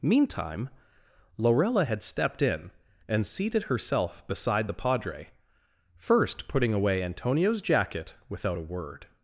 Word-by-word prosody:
Meantime 235 - +1 0.7
Laurella 155 - +4
had 110 -8 -2
stepped - - -1
in, 80 +4 0 0.4
and 110 -1 0
seated 220 +2 +1
herself 125 -6 -1
beside 105 0 +1
the 100 - -4
padre, 130 -2 -3 0.7
first 230 - +2
putting 125 -6 +1
away 100 -2 +1
Antonio's 150 - 0
jacket - - 0
without 85 - -4
a - - -6
word. 80 -3 -9
115 Hz, 125 wpm, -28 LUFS, -, 0.7 s, Laurella